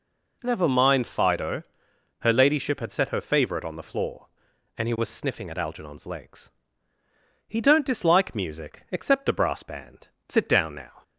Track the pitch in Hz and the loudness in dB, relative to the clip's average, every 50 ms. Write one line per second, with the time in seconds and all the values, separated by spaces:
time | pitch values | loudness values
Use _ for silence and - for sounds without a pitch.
0 | _ _ _ _ _ _ _ _ - 240 240 185 185 147 127 123 131 139 139 135 | _ _ _ _ _ _ _ _ -4 -4 0 2 2 2 4 4 6 6 4 4
1 | 117 - - - 98 92 87 87 80 80 98 151 - _ _ _ _ _ _ _ | 2 -2 0 2 2 2 2 2 -2 -4 -4 -6 -8 _ _ _ _ _ _ _
2 | _ _ _ _ - 117 117 123 131 143 147 139 - - 147 - 117 107 - - | _ _ _ _ 0 2 4 4 4 4 2 0 -2 -4 -4 -4 -6 -8 -4 -4
3 | 139 - - 104 - - 147 151 131 98 90 80 90 82 78 80 - - - 113 | -4 -2 -2 -6 -2 0 0 0 0 0 -2 -4 -4 -6 -8 -8 -12 -6 -4 -2
4 | 95 78 64 - - _ _ _ _ _ _ _ _ _ _ - 110 117 120 113 | -2 -2 -4 -10 -20 _ _ _ _ _ _ _ _ _ _ -6 -4 -2 -2 -2
5 | 117 - - - - 139 - - 104 85 82 87 87 78 - - 78 76 73 73 | -2 -4 -4 -6 -6 -6 -6 -6 -10 -8 -4 -4 -4 -4 -6 -10 -12 -12 -14 -12
6 | - 87 90 78 64 _ - - - - _ _ _ _ _ _ _ _ _ _ | -10 -10 -10 -10 -10 _ -20 -20 -20 -20 _ _ _ _ _ _ _ _ _ _
7 | _ _ _ _ _ _ _ _ _ _ - 226 214 277 302 320 277 - - - | _ _ _ _ _ _ _ _ _ _ -6 2 4 4 4 4 4 -2 -4 0
8 | - 165 170 190 190 - - 107 95 80 76 78 76 76 - - _ _ 196 - | 4 4 4 4 4 0 -4 -4 -4 -4 -6 -8 -12 -12 -14 -20 _ _ -8 -8
9 | - - 277 277 - - 92 92 95 78 71 - - - 76 71 65 60 64 - | 0 0 0 2 2 -2 2 2 0 0 0 -4 -8 -10 -12 -12 -12 -16 -20 -20
10 | - _ _ _ _ _ - 233 - - 123 98 82 78 73 71 64 58 - - | -20 _ _ _ _ _ -2 -2 2 4 2 2 2 0 -6 -12 -14 -16 -20 -20
11 | _ _ _ | _ _ _